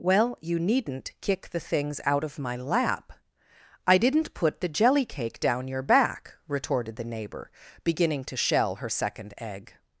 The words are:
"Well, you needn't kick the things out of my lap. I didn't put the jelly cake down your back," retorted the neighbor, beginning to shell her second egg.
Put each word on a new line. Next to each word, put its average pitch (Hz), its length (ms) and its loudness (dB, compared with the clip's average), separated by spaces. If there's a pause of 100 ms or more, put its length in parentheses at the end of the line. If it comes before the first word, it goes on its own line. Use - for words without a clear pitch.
"Well, 208 380 4
you 170 160 -2
needn't 170 540 0 (100)
kick - 300 -2
the 170 80 -2
things 147 460 -2
out 143 180 2
of 147 160 -8
my 127 160 -4
lap. 135 580 -2 (720)
I 185 140 6
didn't 269 340 2
put - 260 0
the 175 100 -2
jelly 247 360 4
cake - 340 -6
down 127 280 0
your 131 160 -4
back," 214 540 2 (100)
retorted 127 480 -2
the 117 80 -8
neighbor, 113 480 -6 (320)
beginning 160 400 0
to 127 140 -8
shell 110 400 0
her 120 120 -6
second 104 480 -6
egg. 104 380 -10 (240)